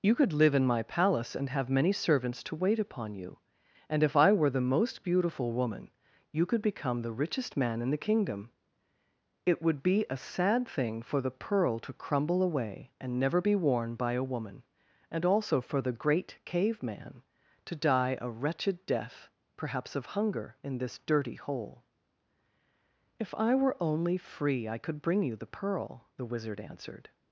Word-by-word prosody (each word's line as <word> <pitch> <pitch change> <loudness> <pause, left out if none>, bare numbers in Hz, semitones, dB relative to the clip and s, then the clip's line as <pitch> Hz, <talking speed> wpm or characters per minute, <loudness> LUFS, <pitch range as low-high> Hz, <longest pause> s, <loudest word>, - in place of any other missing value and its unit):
You 215 +4 +6
could 245 - +4
live 150 -1 +6
in 135 -1 +5
my 120 -2 +3
palace 170 - +1
and 140 -2 -3
have 135 -2 -1
many 135 +7 +4
servants 135 -10 +1
to - - -6
wait 195 +7 +2
upon 120 - -4
you, 90 -2 -10 0.5
and 155 0 +1
if 150 0 +3
I 150 +7 +9
were 155 -9 +5
the 130 -1 0
most 135 - +1
beautiful 170 -9 +1
woman, 120 -3 -3 0.4
you 165 +3 +2
could 230 +3 0
become 130 - -1
the 115 0 -4
richest 150 - -3
man 120 -3 0
in 125 - -1
the 150 - +1
kingdom. 175 - 0 0.9
It 175 -2 +2
would 160 -4 +1
be 195 +5 +3
a 130 - -3
sad 200 - +1
thing 115 - -3
for 140 +4 -1
the 130 0 -2
pearl 130 - 0
to 135 - -10
crumble 150 +7 0
away 135 - -2
and 125 -1 -3
never 135 +7 +3
be 205 +3 +3
worn 120 -9 +1
by 120 0 -1
a 125 +1 0
woman, 120 -7 -5 0.5
and 165 +1 -1
also 205 -5 +3
for 135 +2 -2
the 130 - -1
great 150 +8 0
Cave 200 - 0
Man 110 -4 -8 0.4
to - - -6
die 130 -5 +2
a 125 - -4
wretched 165 - -2
death, - - -4 0.3
perhaps - - -5
of - - -5
hunger, 205 - -2
in 135 -2 -5
this 125 -1 -6
dirty 145 -7 +2
hole." 130 -7 -7 1.4
"If 220 -4 -6
I 230 +4 +3
were 270 0 +3
only 170 +2 +1
free 140 -9 -2
I 115 +1 -4
could 150 +2 -7
bring 190 +4 +2
you 115 - -2
the - - -11
pearl," 195 - -5
the 125 - -5
wizard 110 -3 -6
answered. - - -13
145 Hz, 180 wpm, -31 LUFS, 125-180 Hz, 1.4 s, I